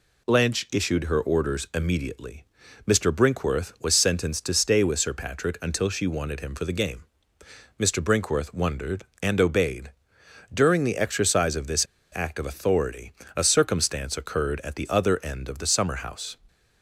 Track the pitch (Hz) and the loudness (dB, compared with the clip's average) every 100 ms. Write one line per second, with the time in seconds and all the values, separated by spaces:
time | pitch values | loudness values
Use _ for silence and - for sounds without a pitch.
0 | _ _ - 123 120 117 - 104 - 87 | _ _ 2 4 4 0 -4 -4 0 0
1 | 80 78 73 80 73 65 - 82 82 85 | 2 0 2 2 2 -4 -4 -4 0 -2
2 | 67 - 64 73 _ _ - - - 104 | -2 -10 -14 -16 _ _ -20 -10 2 4
3 | 90 78 131 127 71 67 87 - 82 - | 2 4 4 4 0 0 -2 -6 0 4
4 | 90 87 82 78 - 87 - 107 92 71 | 4 2 -2 -4 -2 0 2 4 4 2
5 | - 69 67 67 82 - 82 - 98 - | -2 -4 -10 -6 -6 -4 -6 -2 -2 0
6 | 95 78 76 71 71 73 85 87 95 62 | -2 -2 -4 -6 -8 -6 -4 -2 -4 -6
7 | - _ _ _ - - - _ 107 - | -16 _ _ _ -20 -20 -20 _ 0 0
8 | 78 110 101 73 73 - 87 69 67 95 | 2 2 2 -2 -2 -2 -2 -2 -6 -6
9 | - _ 98 101 90 80 80 62 67 _ | -8 _ 0 4 4 4 0 -4 -14 _
10 | _ _ - - - - 147 175 135 - | _ _ -20 -20 -12 2 4 4 0 0
11 | 110 - 98 95 85 76 69 78 - _ | -2 0 2 4 2 -2 -2 -2 -2 _
12 | _ - 80 78 69 67 98 92 65 60 | _ -8 -6 -6 -8 -2 2 2 0 -6
13 | 60 _ - - - - 147 90 - 71 | -18 _ -8 0 4 4 4 2 0 -2
14 | 67 - - 80 71 73 73 73 78 104 | -6 -8 -4 -2 -2 -4 -6 -8 0 2
15 | 98 90 73 67 65 67 - - 92 67 | 2 0 -2 -8 -8 -6 -2 0 0 -4
16 | - - - - - _ _ _ | -10 -12 -14 -14 -20 _ _ _